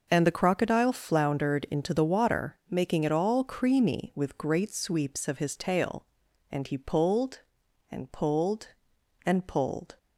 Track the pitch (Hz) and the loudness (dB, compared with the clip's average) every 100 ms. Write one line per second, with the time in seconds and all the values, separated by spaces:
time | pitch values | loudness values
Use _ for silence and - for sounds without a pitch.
0 | _ 175 170 - 180 196 220 233 247 247 | _ 4 4 4 2 2 2 2 2 -2
1 | - 156 147 147 147 143 - 147 - 160 | 0 2 2 2 0 0 -2 -6 -2 0
2 | 156 190 233 - 135 - _ 180 180 165 | 2 2 2 0 -4 -12 _ -2 0 0
3 | 151 156 196 254 262 - 254 269 208 - | 2 2 2 0 -2 -2 2 4 2 0
4 | - - 143 - 151 165 208 - - 165 | -6 -6 -6 -4 0 0 0 -6 -4 -2
5 | 139 - - 135 143 - - 185 135 - | -2 -4 -6 -4 -6 -4 -2 -2 -2 -6
6 | _ _ _ _ _ 139 135 135 - 160 | _ _ _ _ _ -8 -4 -6 -2 0
7 | 170 214 262 - _ _ _ _ _ - | 2 2 -2 -8 _ _ _ _ _ -12
8 | 131 - 156 151 180 214 - _ _ _ | -12 -4 0 0 0 -2 -8 _ _ _
9 | _ _ - 185 180 156 131 - - - | _ _ -2 -2 0 -2 -2 -4 -12 -20
10 | _ | _